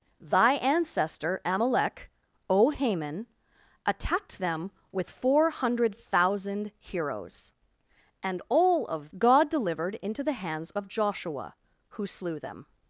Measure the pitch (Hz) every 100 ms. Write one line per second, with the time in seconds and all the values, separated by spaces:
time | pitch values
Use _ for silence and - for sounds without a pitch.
0 | _ _ 151 190 226 277 254 320 330 -
1 | 160 - 160 185 170 190 247 214 143 -
2 | - _ _ _ - 190 254 285 262 180
3 | 147 160 233 _ _ _ _ _ - -
4 | - 381 - - 180 160 185 _ _ 190
5 | 175 - 254 285 320 - 262 240 233 202
6 | - 180 185 202 196 202 208 _ - 180
7 | 147 107 85 - - _ _ _ _ _
8 | _ _ 190 180 - 285 370 339 - 156
9 | 147 185 233 269 302 311 196 160 175 202
10 | 196 220 277 240 180 156 165 202 202 -
11 | 208 190 175 139 90 _ _ _ _ -
12 | 202 - 180 156 - 90 139 _